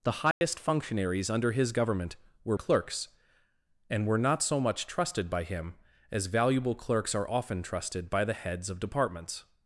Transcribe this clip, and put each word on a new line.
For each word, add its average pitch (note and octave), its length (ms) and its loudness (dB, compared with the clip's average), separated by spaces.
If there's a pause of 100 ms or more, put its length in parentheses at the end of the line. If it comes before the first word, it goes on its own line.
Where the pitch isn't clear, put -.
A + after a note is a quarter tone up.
The - 220 0
highest - 320 2
functionaries G2 720 0
under A#2 220 2
his A#2+ 200 2
government A2 440 0 (280)
were A2 140 2
clerks, - 560 0 (800)
and G#2 180 0
were A2 100 4
not C3+ 240 2
so C#3+ 200 0
much A#2 260 0
trusted G#2 420 -2
by F2 140 0
him E2+ 320 -6 (340)
as G2 180 -2
valuable B2 460 2
clerks A2+ 400 0
are G2+ 160 -2
often A2 320 -2
trusted F2 480 -6
by G2+ 140 2
the G#2 140 -2
heads F2+ 320 -6
of F#2 100 -6
departments. F#2+ 640 -4 (220)